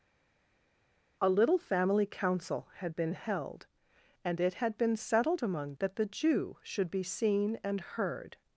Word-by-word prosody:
A 190 - +5
little 220 - +6
family 195 - +2
council 185 -2 -2
had 175 -4 -5
been 165 0 -1
held, - - -5 0.6
and 175 -2 -2
it 180 +1 +2
had 225 -3 -1
been 230 -1 +3
settled 235 +9 +2
among 150 -9 -2
that 195 0 -2
the 220 - +2
Jew 310 +10 0
should 190 -5 -2
be 190 -1 -1
seen 205 +3 +1
and 200 0 -2
heard. - - -5
200 Hz, 145 wpm, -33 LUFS, 185-225 Hz, 0.6 s, little